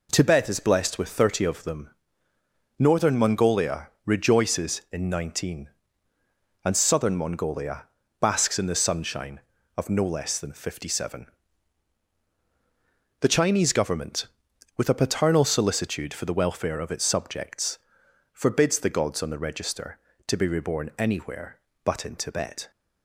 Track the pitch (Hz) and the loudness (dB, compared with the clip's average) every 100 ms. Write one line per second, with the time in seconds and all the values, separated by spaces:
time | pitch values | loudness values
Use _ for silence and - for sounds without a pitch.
0 | _ - 147 156 117 98 - 92 - - | _ 2 6 4 4 -2 4 4 2 -4
1 | 90 - 110 - 90 78 - 78 73 _ | -6 2 2 2 -2 -2 -8 -8 -12 _
2 | _ _ _ _ _ _ _ _ 139 165 | _ _ _ _ _ _ _ _ 4 6
3 | 160 127 110 107 117 107 78 73 - _ | 4 4 4 6 4 4 0 -4 -10 _
4 | - 104 - 117 113 - 80 - _ 90 | -2 2 4 4 4 -2 -4 -8 _ -6
5 | 90 87 82 - 92 80 69 _ _ _ | -2 -2 -4 -6 -6 -8 -12 _ _ _
6 | _ _ _ _ _ _ - 95 - 156 | _ _ _ _ _ _ -2 2 2 2
7 | 110 90 80 85 80 71 71 67 - _ | 2 0 -4 -4 -4 -4 -6 -8 -14 _
8 | _ _ 110 - - - 92 85 - 82 | _ _ 0 2 -2 -2 -2 0 0 -2
9 | 78 - 69 71 _ _ _ - - 101 | -4 -8 -10 -14 _ _ _ -8 -2 0
10 | 95 80 - - 73 - - - 82 - | 0 -2 -4 -6 -8 -8 -10 -8 -6 -6
11 | - - - _ _ _ _ _ _ _ | -6 -10 -18 _ _ _ _ _ _ _
12 | _ _ _ _ _ _ _ _ _ _ | _ _ _ _ _ _ _ _ _ _
13 | _ _ 131 - 175 202 165 - 104 85 | _ _ 2 4 4 4 2 2 0 -2
14 | 71 - - _ _ _ - - 123 127 | -4 -8 -10 _ _ _ -12 -2 0 2
15 | 127 - 156 165 135 - 101 - 90 - | 2 2 4 4 4 2 2 0 -4 -6
16 | 73 - 87 90 87 - 87 78 82 73 | -8 -6 -4 0 0 0 -4 -4 -6 -4
17 | - 92 - - - - - - _ _ | 0 -2 -4 -10 -10 -6 -8 -8 _ _
18 | _ _ _ - 131 127 147 - 98 85 | _ _ _ -2 0 2 2 0 -2 0
19 | 76 - 78 73 78 - - - - - | -2 -4 -6 -6 -6 -6 -8 -8 -10 -16
20 | _ _ - 92 92 82 78 80 76 - | _ _ -4 0 2 0 -2 -4 -6 -2
21 | 110 95 - - 85 - _ _ - - | 0 0 -4 -12 -14 -18 _ _ -2 -2
22 | - - - 87 69 - - _ _ _ | -8 -8 -6 -4 -6 -8 -16 _ _ _